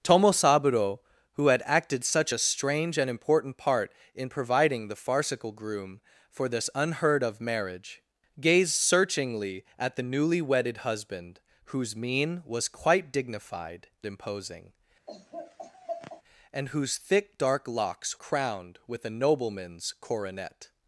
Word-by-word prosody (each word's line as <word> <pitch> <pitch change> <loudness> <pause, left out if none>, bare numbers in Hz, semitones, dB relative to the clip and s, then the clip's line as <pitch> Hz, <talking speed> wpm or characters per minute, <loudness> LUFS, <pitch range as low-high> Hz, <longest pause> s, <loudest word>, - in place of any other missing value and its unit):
Tomosaburo, 145 - +6 0.3
who 145 0 +1
had 125 -2 +6
acted 145 -4 +1
such 155 0 +2
a 120 - -2
strange 155 +4 +1
and 135 - +2
important 135 +2 0
part - - 0 0.2
in 130 0 -7
providing 125 -2 +2
the 105 - -9
farcical 130 +2 -2
groom 105 -3 -9 0.3
for 130 - -3
this 115 -2 -2
unheard 150 0 +1
of 115 -2 -3
marriage, 100 -6 -5 0.4
gazed 170 0 +5
searchingly 125 - +2
at 125 +1 -4
the 130 - -3
newly 150 +7 +1
wedded 125 -6 0
husband, 95 -5 -7 0.2
whose 120 -5 -5
mien 140 +9 -1
was 120 -3 -2
quite 170 -2 +2
dignified 105 - -7 0.2
imposing, 100 -1 -10 1.8
and 135 0 -6
whose 140 -3 -1
thick 205 +1 0
dark 135 +1 0
locks 115 -3 -4
crowned 90 -3 -4
with 120 -1 -9
a 115 - -7
nobleman's 110 - -1
coronet. 95 -4 -8
125 Hz, 125 wpm, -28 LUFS, 110-150 Hz, 1.8 s, Tomosaburo